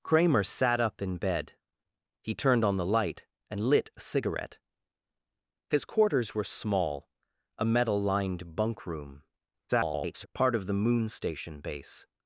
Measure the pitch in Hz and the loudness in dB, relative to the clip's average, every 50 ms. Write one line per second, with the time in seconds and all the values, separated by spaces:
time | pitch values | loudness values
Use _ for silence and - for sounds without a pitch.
0 | _ - 160 160 175 175 139 107 95 - - - 131 123 120 117 120 107 _ - | _ 4 4 4 6 6 4 4 2 2 0 2 2 2 4 2 2 0 _ -2
1 | 101 92 90 85 101 95 90 80 76 - _ _ _ _ _ _ _ _ _ _ | -4 -4 -2 -2 0 0 0 0 -2 -6 _ _ _ _ _ _ _ _ _ _
2 | _ _ _ _ _ 113 104 - - 139 127 120 110 104 98 95 87 92 107 113 | _ _ _ _ _ -6 -6 0 2 4 4 4 4 2 2 0 0 0 0 0
3 | 104 87 76 - - _ _ _ _ _ 101 101 107 123 143 131 - - _ - | 0 -2 -6 -8 -16 _ _ _ _ _ -6 -4 2 2 2 2 2 -2 _ -12
4 | - - - 139 113 101 82 78 78 - - _ _ _ _ _ _ _ _ _ | -10 -4 -4 -2 -2 -2 -4 -4 -6 -8 -14 _ _ _ _ _ _ _ _ _
5 | _ _ _ _ _ _ _ _ _ _ _ _ _ _ - 147 - - - 220 | _ _ _ _ _ _ _ _ _ _ _ _ _ _ -2 -2 -2 0 2 2
6 | 214 208 151 131 117 - - 107 101 - - - - 107 101 95 87 78 71 71 | 2 4 4 0 0 0 -2 -4 -4 -4 -6 -6 -2 0 2 2 2 0 -2 -6
7 | - _ _ _ _ _ _ _ _ _ _ - 113 113 113 120 123 120 104 101 | -10 _ _ _ _ _ _ _ _ _ _ -2 0 2 2 2 2 2 2 2
8 | 101 101 95 101 98 95 92 85 87 85 78 - 107 113 113 - - 87 82 76 | 2 2 2 2 0 0 -2 -4 -6 -8 -2 -2 -2 -2 -2 -6 -6 -8 -6 -6
9 | 73 71 69 71 _ _ _ _ _ _ _ _ _ _ 123 120 82 78 76 73 | -8 -10 -14 -18 _ _ _ _ _ _ _ _ _ _ 0 0 0 0 -2 -2
10 | 71 87 - - - _ _ - 131 127 120 107 95 92 98 98 104 120 120 120 | -4 -4 -6 -8 -14 _ _ 0 0 2 2 0 -2 0 0 0 2 2 2 2
11 | 113 107 - - - 87 78 - - 85 78 73 73 82 76 71 69 - - - | 0 -2 -4 -4 -4 -4 -4 -4 -8 -10 -10 -8 -8 -8 -8 -8 -8 -10 -12 -12
12 | - _ _ _ _ | -12 _ _ _ _